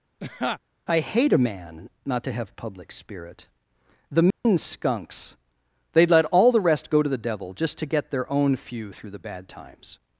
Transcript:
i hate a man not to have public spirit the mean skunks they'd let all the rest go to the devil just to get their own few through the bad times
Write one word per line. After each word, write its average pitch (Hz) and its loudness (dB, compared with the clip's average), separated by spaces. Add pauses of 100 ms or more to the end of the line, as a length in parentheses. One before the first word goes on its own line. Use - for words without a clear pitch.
(880)
i 165 2
hate 233 2
a 151 4
man 92 -4 (160)
not 127 -2
to 127 -4
have 110 -8
public 95 -12
spirit 87 -14 (640)
the 156 2
mean 190 4
skunks - -6 (560)
they'd 165 6
let 160 8
all 202 6
the 226 2
rest 160 0
go 151 4
to 147 0
the 131 -2
devil 104 -6
just 156 -4
to 151 -4
get 147 -2
their 131 -4
own 139 2
few 113 -10
through 101 -14
the 98 -12
bad 92 -12
times - -18 (220)